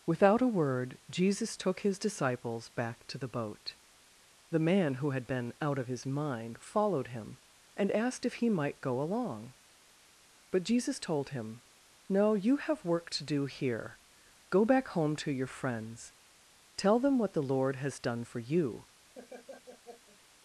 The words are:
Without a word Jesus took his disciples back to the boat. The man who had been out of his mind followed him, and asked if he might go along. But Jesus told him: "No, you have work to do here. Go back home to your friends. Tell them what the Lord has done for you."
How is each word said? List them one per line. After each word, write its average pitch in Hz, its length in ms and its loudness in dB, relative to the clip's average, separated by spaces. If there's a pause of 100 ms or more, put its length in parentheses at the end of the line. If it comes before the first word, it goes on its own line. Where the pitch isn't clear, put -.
Without 196 360 6
a 254 60 4
word 135 500 0 (120)
Jesus 196 460 0
took - 260 -2
his 196 180 0
disciples 123 680 -4
back 117 380 -6
to - 100 -12
the 127 100 -6
boat. 110 480 -8 (760)
The 165 100 2
man 160 360 4
who 135 160 -2
had 131 160 -4
been 120 340 -2
out 143 160 0
of 123 100 -4
his 123 180 -6
mind 131 520 -4
followed 185 520 0
him, 123 280 -10 (400)
and 202 140 0
asked 233 340 -2
if 247 100 -2
he 233 140 0
might 151 320 0
go 127 200 -2
along. 151 520 -4 (960)
But 190 140 2
Jesus 240 360 0
told 143 300 -2
him: 113 320 -8 (480)
"No, 208 240 4
you 220 240 4
have - 260 -2
work 170 280 0
to - 120 -6
do 139 220 0
here. 127 540 -4 (500)
Go 196 160 6
back 262 220 4
home 151 300 0
to - 140 -4
your 131 160 -2
friends. 113 640 -8 (640)
Tell 208 200 4
them 269 220 4
what 208 140 0
the 156 100 2
Lord 135 320 2
has 131 240 -6
done 120 240 -4
for 120 180 -8
you." 131 460 0 (1600)